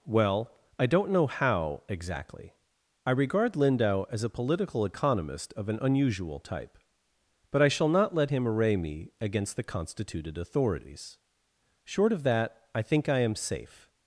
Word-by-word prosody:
"Well, 110 0 +2 0.2
I 130 - +5
don't 195 +9 +3
know 175 -5 +5
how, 95 - 0
exactly. 90 -6 -9 0.5
I 130 - +2
regard 140 - +2
Lindau 120 -9 +3
as 115 -1 -4
a 120 - -1
political 125 - -1
economist 95 - -2
of 105 -1 -8
an 110 0 -2
unusual 120 - +1
type; - - -10 0.7
but 140 - +3
I 145 - +9
shall 145 +3 +3
not 190 +4 +4
let 145 -3 +2
him 130 -4 0
array 110 -1 +3
me 80 -2 -6
against 105 -1 -2
the - - -4
constituted 80 -1 -8
authorities. 100 - -3 0.6
Short 210 +4 +2
of 195 -10 -1
that, 115 -2 0
I 110 - +1
think 150 +6 +1
I 135 -3 +4
am 115 -3 +2
safe." - - -7
115 Hz, 160 wpm, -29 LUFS, 100-145 Hz, 0.7 s, I